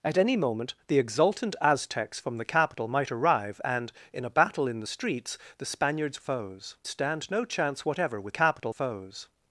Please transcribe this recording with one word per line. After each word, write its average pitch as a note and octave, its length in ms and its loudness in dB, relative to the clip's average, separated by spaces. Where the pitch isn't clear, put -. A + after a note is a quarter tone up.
At D#3 140 2
any A3+ 180 4
moment B2+ 380 0
the D3 100 4
exultant D3+ 640 2
Aztecs C3+ 580 0
from A#2+ 200 -6
the A2+ 60 -6
capital D#3 420 2
might C3+ 240 0
arrive A#2 520 0
and, A#2+ 300 -2
in B2 140 -8
a A#2+ 60 -6
battle D#3 360 4
in A#2 120 -2
the G#2+ 80 -6
streets, - 520 -4
the C3+ 80 -10
Spaniards D3+ 580 -2
foes G2 600 -6
stand D3+ 420 -4
no A3 160 -2
chance, C#3+ 400 -2
whatever, D3 340 0
with G2+ 180 -8
capital D3+ 420 0
foes. G#2 600 -8